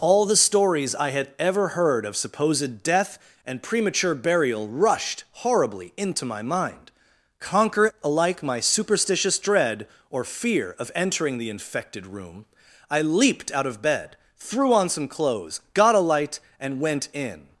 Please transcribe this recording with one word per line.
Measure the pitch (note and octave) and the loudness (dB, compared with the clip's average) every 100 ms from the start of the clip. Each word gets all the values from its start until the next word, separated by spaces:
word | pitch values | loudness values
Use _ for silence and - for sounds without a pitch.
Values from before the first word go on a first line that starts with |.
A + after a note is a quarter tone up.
All | D#3+ G3+ | 6 4
the | G3+ | 6
stories | G#3 - G#3 G3 D#3+ C3+ | 4 4 4 4 2 -2
I | - C#3+ | -2 -2
had | C#3 C3+ - | -2 -6 -2
ever | E3+ F#3+ F#3 | 0 2 0
heard | E3+ E3+ A#2+ G#2 | 2 2 2 -2
of | G2+ | -6
supposed | B2 - D3+ C#3+ C#3 A2 | -8 -2 0 0 -2 -4
death | D#3+ F3+ G3+ - _ _ | -2 0 -2 -8 _ _
and | - B2+ | -12 -12
premature | - A3+ G#3 - F3+ | -4 -2 0 -2 -2
burial | C#3+ E3+ F3 C3+ A2 G#2+ | -2 0 2 0 -2 -6
rushed | B2 G#3+ E3+ - - - | 0 2 2 -2 -10 -14
horribly | - A#3+ A#3 B2 G2+ F2+ | -6 0 2 2 -2 -12
into | - G3 D#3 | -6 -4 -4
my | B2+ G#2 | -6 -6
mind. | A#2 F3+ D3 - - _ _ _ _ _ | -4 -2 -2 -6 -20 _ _ _ _ _
Conquer | - F#3 A3 G#3+ G#3+ _ | -2 2 2 4 2 _
alike | D3+ D3+ F3 F#3 | 0 2 2 0
my | C#3+ A#2+ | -4 -2
superstitious | - - G#3+ G#3 - F#3 G3 - | 0 0 0 0 2 0 0 -2
dread | F#3+ G3+ B2 G#2+ G#2 _ _ | 2 2 2 -2 -10 _ _
or | C3 | -8
fear | A#2+ - A#3+ F#3+ F#2+ - | -8 -4 0 0 -2 -8
of | B2 | -8
entering | - F#3 - D3+ B2 | -4 -2 -2 -2 -4
the | A#2 | -6
infected | G#2 - B2 - G#2 F#2+ | -8 -8 -8 -8 -14 -12
room, | G2+ F2 F2+ A2 _ _ _ _ | -14 -14 -16 -20 _ _ _ _
I | D3+ | 0
leaped | D#3 F3 C4+ - - | 2 4 4 2 -6
out | C#3 C#3 | -4 -4
of | G#2+ | -2
bed, | D3+ B2+ D#2+ - _ _ | -2 -2 -6 -20 _ _
threw | - A3+ C#4 | -6 0 4
on | A3+ F3+ | 4 2
some | - C#3 | -2 -6
clothes, | - D3 A2 D#2+ - _ | -2 -2 -2 -6 -12 _
got | - A3 | 4 6
a | G#3+ | 6
light, | E3+ D3+ D3 - _ _ | 4 2 0 -8 _ _
and | C3+ C3+ | -8 -2
went | D#3 C#3+ - | -2 -2 -4
in. | C#3+ B2+ D#2+ C#2+ _ | -8 -8 -10 -20 _